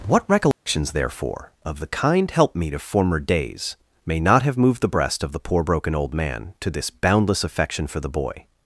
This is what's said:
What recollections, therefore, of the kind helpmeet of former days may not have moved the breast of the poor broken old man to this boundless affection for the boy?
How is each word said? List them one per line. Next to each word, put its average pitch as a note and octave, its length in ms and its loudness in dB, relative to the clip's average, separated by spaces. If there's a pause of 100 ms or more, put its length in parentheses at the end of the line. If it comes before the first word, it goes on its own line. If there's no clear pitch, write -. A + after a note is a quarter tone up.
What G3 200 4
recollections, D#3 640 0
therefore, B1 580 -4 (120)
of D2+ 160 -6
the D#3 60 -6
kind F3+ 460 0
helpmeet F2 420 2
of C#2+ 80 -6
former F#2 380 2
days C#2+ 580 -2 (260)
may D#2+ 160 -2
not G2+ 220 6
have C3 160 -2
moved B2 240 4
the A2 60 2
breast D#2 360 0
of D2 80 -6
the C#2+ 80 -6
poor F2+ 220 0
broken D#2+ 320 0
old C#2+ 180 -2
man D2 500 -6
to F#2+ 100 -4
this D2+ 180 -6
boundless G2+ 540 2
affection D#2+ 420 -4
for D#2 140 -6
the C#2+ 100 -6
boy? C#2+ 360 -6 (200)